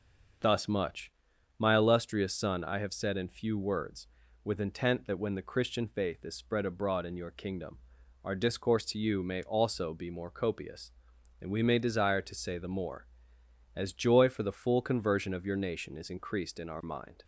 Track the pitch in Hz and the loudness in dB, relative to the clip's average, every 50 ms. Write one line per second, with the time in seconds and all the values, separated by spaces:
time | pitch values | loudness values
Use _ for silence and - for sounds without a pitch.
0 | _ _ - _ - - - _ - 110 104 98 - - 104 101 90 71 - - | _ _ -20 _ -20 -20 -10 _ 4 4 4 4 2 0 0 0 0 -2 -4 -10
1 | - - _ _ _ _ _ _ _ _ _ _ 104 110 110 110 110 113 117 117 | -16 -16 _ _ _ _ _ _ _ _ _ _ 4 6 6 8 8 8 6 6
2 | - - - 104 98 92 - - - 101 92 87 85 76 98 101 104 95 - - | 4 0 0 0 0 0 0 -2 0 0 0 -2 -2 -4 -2 -4 -4 -4 -4 -4
3 | - 104 98 95 92 90 - - - 110 107 104 95 101 98 85 - - - - | -2 -2 0 -2 -4 -4 -8 -6 -4 -2 -2 0 0 0 0 0 -2 -6 -10 -16
4 | - - - - - _ - - _ 104 104 92 104 98 - - - 123 123 - | -18 -18 -20 -20 -20 _ -20 -10 _ -4 -2 0 -2 -4 -2 0 2 2 2 0
5 | - - 98 87 104 104 98 92 - - - 127 123 - - 120 117 104 _ 110 | 0 -4 -4 -2 -2 -2 -2 -4 -6 -2 -2 -2 -2 0 -2 -4 -4 -4 _ -2
6 | 98 87 80 - - 85 - - - - 110 104 98 95 87 92 101 98 95 90 | -2 -2 -4 -6 -10 -12 -12 -12 -8 -4 -2 -2 -2 -2 -4 -2 -2 0 0 -2
7 | 87 87 87 90 87 85 - - - 101 95 87 80 - - - - - - - | -2 -4 -6 -8 -8 -10 -12 -8 -6 -6 -6 -6 -8 -10 -14 -16 -20 -20 -20 -20
8 | - - - _ - 92 98 95 113 120 - - - 120 117 110 - - - 107 | -20 -20 -20 _ -6 -4 -2 0 0 0 0 0 2 2 2 2 2 -4 -4 0
9 | 107 110 104 95 90 92 92 92 - - 98 110 113 110 - - 92 80 80 85 | 0 2 2 2 0 -2 -4 -4 -6 -2 2 2 2 2 2 -4 -4 -6 -4 -6
10 | 92 85 85 85 85 87 - - 123 113 101 - - - 90 - - - - - | -8 -8 -6 -8 -8 -10 -4 0 0 0 0 -2 -10 -14 -12 -14 -16 -18 -20 -20
11 | _ - - - - - - - - 90 101 110 113 120 120 120 113 120 110 113 | _ -20 -20 -20 -20 -20 -18 -12 -6 -2 0 2 4 4 4 4 2 2 2 2
12 | 101 98 98 98 95 - - - - 95 90 87 87 87 92 98 90 80 67 - | 2 4 2 0 -2 -4 -10 -8 -6 -4 -6 -6 -4 -4 -4 -4 -4 -4 -6 -10
13 | - - - - - - - - - _ - _ - _ - - 98 95 - - | -14 -20 -20 -20 -20 -20 -20 -20 -20 _ -20 _ -20 _ -6 -6 -6 -6 -4 0
14 | - 120 117 123 127 127 - - 107 98 - - - 123 120 123 123 - 127 120 | 4 8 8 8 8 8 4 -2 -4 -4 -4 -2 0 2 2 2 2 0 -2 0
15 | 98 104 101 101 - 98 95 90 90 98 98 98 98 90 85 - - - 69 78 | 2 2 2 2 2 -2 -4 -4 -2 -2 0 0 0 -2 -4 -6 -8 -10 -10 -12
16 | 82 - 92 90 - - - 101 85 - - - 82 82 80 78 85 82 76 65 | -10 -10 -10 -10 -6 -4 -4 -4 -4 -4 -8 -10 -10 -8 -8 -8 -8 -8 -8 -8
17 | - - - - - | -10 -14 -18 -20 -20